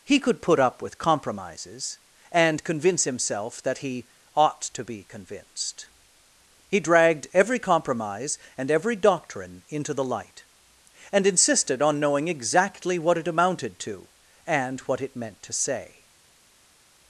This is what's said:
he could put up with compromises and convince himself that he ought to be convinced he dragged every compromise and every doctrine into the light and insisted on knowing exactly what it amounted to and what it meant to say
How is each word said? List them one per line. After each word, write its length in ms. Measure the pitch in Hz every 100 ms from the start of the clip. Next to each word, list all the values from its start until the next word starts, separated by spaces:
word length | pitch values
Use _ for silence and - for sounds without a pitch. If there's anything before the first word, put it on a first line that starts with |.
he 160 | - 277
could 220 | 269 170
put 180 | - 147
up 220 | 127 -
with 160 | 101 -
compromises 1000 | 170 151 - 104 90 78 87 117 - - _ _ -
and 320 | 175 165 156
convince 400 | - 156 170 170
himself 580 | 147 123 - 110 110 -
that 180 | 135 127
he 280 | 139 123 - _ _
ought 260 | - 151 -
to 220 | - -
be 200 | 117 107
convinced 840 | 90 107 92 95 - - - - - _ _ _ _ _ _ _ _
he 120 | 202
dragged 480 | 156 170 165 156 -
every 260 | 180 202 247
compromise 760 | - 165 151 120 107 101 147 - - -
and 140 | 135
every 240 | 156 202
doctrine 680 | 220 208 175 - 104 90 90 -
into 260 | 151 147
the 100 | 135
light 420 | 131 110 90 - _ _ _ _ _ _ -
and 160 | 202 196
insisted 540 | 175 - 285 - 127
on 180 | 147 147
knowing 280 | 147 143 160
exactly 720 | 156 113 165 196 - 175 180
what 200 | 160 165
it 100 | 160
amounted 500 | 165 180 175 117 90
to 300 | - 95 87 _ _ _ -
and 320 | 151 127 131
what 200 | - 127
it 140 | 131
meant 260 | 120 113 90
to 120 | -
say 520 | 147 - 117 82 - _ _ _ _ _ _ _ _ _ _